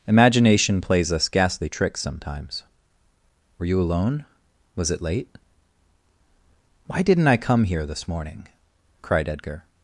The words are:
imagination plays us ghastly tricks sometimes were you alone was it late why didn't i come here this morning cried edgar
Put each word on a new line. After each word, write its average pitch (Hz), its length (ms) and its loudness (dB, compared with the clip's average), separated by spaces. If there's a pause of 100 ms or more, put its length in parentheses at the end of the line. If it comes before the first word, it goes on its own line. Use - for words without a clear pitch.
imagination 110 720 4
plays 87 300 0
us 80 180 -2
ghastly 92 400 -2
tricks - 320 -4
sometimes 73 640 -10 (960)
were 90 80 -4
you 92 140 2
alone 92 460 0 (500)
was 85 140 -2
it - 120 -4
late 85 260 -4 (1600)
why 175 160 -4
didn't 180 260 4
i 127 80 6
come 117 280 2
here 85 220 -2
this 76 220 -10
morning 80 400 -8 (540)
cried 78 260 -2
edgar 76 360 -10 (200)